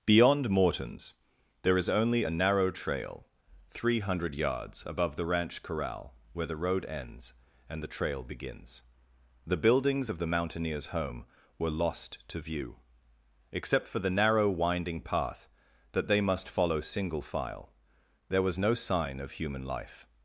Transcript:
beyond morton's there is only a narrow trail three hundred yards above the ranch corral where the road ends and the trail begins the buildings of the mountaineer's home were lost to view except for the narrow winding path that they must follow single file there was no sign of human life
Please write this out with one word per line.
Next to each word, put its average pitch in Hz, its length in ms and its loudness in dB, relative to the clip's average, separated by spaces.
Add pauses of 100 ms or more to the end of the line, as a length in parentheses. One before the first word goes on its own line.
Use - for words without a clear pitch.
beyond 120 420 8
morton's 90 640 2 (480)
there 92 160 4
is 87 100 2
only 113 360 2
a 80 100 0
narrow 95 400 2
trail 57 560 -6 (420)
three 117 300 0
hundred 90 340 -2
yards 65 540 -4
above 82 300 -2
the 90 80 -2
ranch 87 360 -2
corral 65 540 -6 (160)
where 82 160 -4
the 80 80 -4
road 90 300 0
ends 64 500 -10 (340)
and 78 140 -6
the 71 100 -8
trail 71 300 -2
begins 64 600 -12 (640)
the 85 120 0
buildings 127 520 4
of 85 120 -4
the 82 80 -2
mountaineer's 82 600 -2
home 67 380 -4 (320)
were 80 140 0
lost 80 560 -2
to 85 120 -8
view 76 380 -6 (760)
except 131 340 0
for 117 120 -4
the 92 100 0
narrow 107 400 4
winding 85 500 0
path - 480 -4 (460)
that 98 140 0
they 104 120 4
must 95 300 0
follow 82 320 2
single 80 400 -4
file 57 500 -6 (560)
there 95 140 2
was 92 160 2
no 104 160 2
sign 76 480 0
of 69 100 -8
human 69 320 -6
life 64 420 -8 (200)